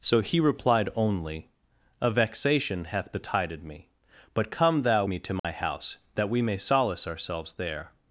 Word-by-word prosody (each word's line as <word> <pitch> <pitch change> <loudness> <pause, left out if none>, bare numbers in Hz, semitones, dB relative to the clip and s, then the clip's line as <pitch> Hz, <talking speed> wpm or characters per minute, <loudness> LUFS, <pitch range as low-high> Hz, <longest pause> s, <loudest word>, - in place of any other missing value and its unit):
so 115 -1 +5
he 165 - +1
replied 125 -9 +3
only, 90 -8 -2 0.5
"A 120 - +4
vexation 115 - +2
hath 80 - -5
betided 80 -2 -3
me; 75 -2 -16 0.4
but 110 -1 0
come 165 -3 +4
thou 110 -5 +4
me 95 -2 -3
to 95 - -6
my 95 - -3
house, - - -4 0.2
that 105 -1 0
we 120 +2 +1
may 110 -4 0
solace 130 +6 +2
ourselves 80 0 -6
there." 80 -4 -6
105 Hz, 165 wpm, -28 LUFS, 85-120 Hz, 0.5 s, so